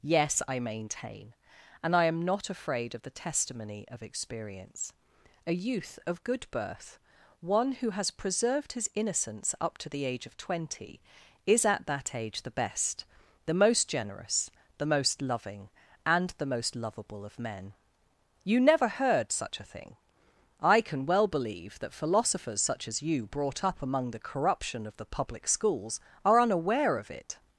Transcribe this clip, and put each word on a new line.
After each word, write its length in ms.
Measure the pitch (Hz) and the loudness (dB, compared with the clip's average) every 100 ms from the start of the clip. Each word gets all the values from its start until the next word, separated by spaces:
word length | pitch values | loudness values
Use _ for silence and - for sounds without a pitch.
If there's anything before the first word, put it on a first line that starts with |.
Yes, 380 | 147 160 147 - - | 4 4 4 0 -2
I 120 | 127 | -4
maintain, 720 | 120 110 110 - 113 104 104 _ _ - - - | -4 -6 -8 -8 -10 -12 -18 _ _ -20 -20 -6
and 120 | 160 | 2
I 100 | 175 | 4
am 180 | 165 165 | 4 2
not 260 | 175 196 - | 0 -2 -2
afraid 460 | 185 - 123 120 | -8 -4 -2 -4
of 80 | 113 | -8
the 80 | 135 | -12
testimony 760 | - 170 - - 123 107 104 - | -10 -4 -2 -2 -6 -8 -10 -12
of 120 | 120 | -14
experience, 920 | 110 - - 113 107 95 95 - - _ _ _ _ _ | -10 -10 -8 -8 -8 -10 -14 -10 -10 _ _ _ _ _
a 80 | - | -4
youth 460 | 175 214 233 - - - | -2 -2 -4 -6 -8 -6
of 160 | 175 | -4
good 240 | - 254 - | -2 -4 -2
birth, 500 | 127 98 - - - _ _ _ _ | -4 -4 -8 -16 -20 _ _ _ _
one 340 | 165 208 262 | 0 2 2
who 180 | 254 233 | 0 -2
has 180 | 190 196 | -2 -4
preserved 640 | - 190 185 233 277 - | -2 -2 2 2 0 -2
his 180 | 240 208 | -6 -4
innocence 580 | - 220 - - 214 - - | -2 0 0 -2 -4 -4 -2
up 160 | 160 - | -4 -4
to 100 | 151 | -8
the 160 | 143 | -4
age 200 | 135 127 | -2 -4
of 120 | - - | -8 -14
twenty, 640 | - 170 160 - - - _ - - _ | -4 -4 -4 -8 -12 -16 _ -20 -20 _
is 200 | - 226 | 4 6
at 200 | 214 208 | 6 2
that 300 | - 143 - | -2 -4 -4
age 260 | 123 110 - | -6 -6 -8
the 100 | 127 | -6
best, 540 | - 113 - - - - - _ _ | -4 -2 -2 -4 -4 -12 -20 _ _
the 80 | - | -2
most 340 | 175 214 240 - | 6 6 6 2
generous, 640 | 143 101 98 - - - _ _ - | -2 -4 -10 -4 -4 -4 _ _ -4
the 60 | |
most 360 | 147 147 135 - | 2 2 2 0
loving, 480 | 135 117 101 101 101 _ _ _ | -2 -2 -4 -12 -16 _ _ _
and 300 | - 170 180 - | 2 2 2 -4
the 60 | 139 | -2
most 280 | 123 - | -2 -2
lovable 480 | 123 113 - - 104 | -4 -8 -8 -12 -12
of 160 | 104 - | -12 -8
men. 340 | 117 95 95 - _ _ _ _ _ _ | -8 -8 -12 -18 _ _ _ _ _ _
You 160 | 185 240 | 2 6
never 280 | 262 320 240 | 8 6 2
heard 440 | - 262 160 110 | 2 4 4 2
such 280 | - - - | -4 -4 -8
a 60 | |
thing; 320 | 98 - - - _ _ _ _ _ _ | -12 -16 -16 -20 _ _ _ _ _ _
I 180 | 160 220 | 6 6
can 240 | - 139 | 4 -4
well 220 | 135 190 214 | 2 4 4
believe 500 | 151 117 90 92 - | 2 -2 -6 -12 -12
that 160 | - | -12
philosophers 680 | - 151 196 240 - - 101 | -6 2 2 2 -2 -4 -2
such 280 | - - - | -2 -2 -6
as 140 | 110 | -4
you, 240 | 151 151 104 | 0 -2 -2
brought 360 | 143 143 - | -2 -2 0
up 200 | 190 - | -2 -2
among 300 | 131 135 127 | -2 -2 -2
the 140 | 113 - | -6 -8
corruption 600 | 139 160 - - 120 107 | 0 0 0 -4 -6 -8
of 100 | - | -10
the 100 | 110 | -8
public 400 | - 135 117 - | -4 -4 -4 -2
schools, 540 | - 220 131 107 - - - | 2 2 0 -4 -10 -12 -2
are 160 | 196 233 | 6 6
unaware 560 | 240 180 170 247 277 120 | 6 2 2 2 2 0
of 140 | 104 | -4
it. 260 | 65 - - _ | -14 -12 -16 _